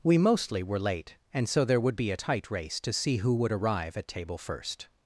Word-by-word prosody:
We 170 0 +7
mostly 180 - +4
were 100 +2 -2
late, 95 -5 -3
and 125 -4 0
so 150 - +4
there 130 -2 +4
would 130 +1 +1
be 115 -3 -1
a 95 - -1
tight - - -2
race 80 +1 -3
to 120 - -3
see 125 +4 +2
who 120 +4 +2
would 115 -1 +1
arrive 105 -6 -1
at - - -6
table 85 -1 -7
first. - - -7
110 Hz, 235 wpm, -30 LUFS, 95-130 Hz, -, We